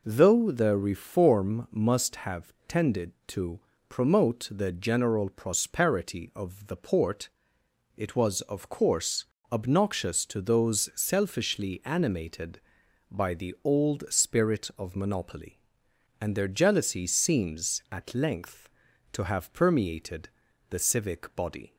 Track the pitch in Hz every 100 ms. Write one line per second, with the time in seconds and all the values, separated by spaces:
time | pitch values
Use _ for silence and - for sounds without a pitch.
0 | 110 113 185 233 226 123 110 101 101 95
1 | - - 170 110 95 110 120 110 110 123
2 | - - - 90 - _ - 170 160 95
3 | 87 _ - - 87 85 _ _ _ -
4 | 127 202 131 - - 101 95 87 113 120
5 | 123 110 98 - - - - - 170 101
6 | - 90 82 - 92 98 104 92 - 185
7 | 95 - - _ _ _ _ _ _ -
8 | - 123 113 92 - 98 - - 202 85
9 | - - - _ _ 113 120 160 202 -
10 | 90 82 - 104 92 117 113 107 - -
11 | - 190 208 - - - 98 90 123 165
12 | 143 87 82 - 85 - _ _ _ _
13 | _ 95 92 85 90 - 143 143 147 147
14 | - - - 117 110 107 - - 95 95
15 | 101 98 - - - _ _ _ _ _
16 | _ _ 107 101 98 95 185 196 - 92
17 | 87 - - 151 87 78 82 - _ 92
18 | - 120 151 87 - - - _ _ _
19 | _ - 90 98 - - 175 156 90 82
20 | - 82 - _ _ _ _ 90 - 120
21 | 101 82 - - 87 - -